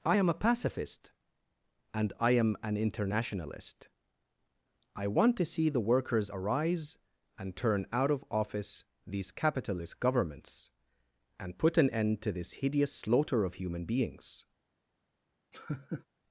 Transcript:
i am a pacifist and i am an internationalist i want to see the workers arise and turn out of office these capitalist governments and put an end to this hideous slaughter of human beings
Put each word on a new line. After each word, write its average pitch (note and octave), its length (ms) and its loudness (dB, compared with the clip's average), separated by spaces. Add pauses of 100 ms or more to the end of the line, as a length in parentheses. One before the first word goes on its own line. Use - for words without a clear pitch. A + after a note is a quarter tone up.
i F3 140 4
am G3 140 4
a E3 60 2
pacifist - 760 -2 (800)
and G#2+ 280 0
i A#2+ 100 4
am A2+ 320 4
an G#2 140 -2
internationalist G#2 1120 -4 (1040)
i G2+ 140 -2
want G#3 260 4
to F3+ 100 2
see D#3+ 240 0
the C3+ 120 2
workers A2+ 500 2
arise D3 680 -2 (400)
and F#2+ 180 -8
turn G2+ 380 0
out C3+ 160 2
of C3 200 0
office - 540 -4 (220)
these G2 260 -4
capitalist A2 640 -2
governments G2+ 720 -2 (680)
and F#2 160 -8
put E3 220 4
an C#3+ 100 6
end G#2+ 340 0
to G#2 100 -2
this E2+ 280 -6
hideous C#3+ 320 2
slaughter A#2+ 540 2
of F2+ 100 -4
human F2 300 -4
beings - 600 -4 (1800)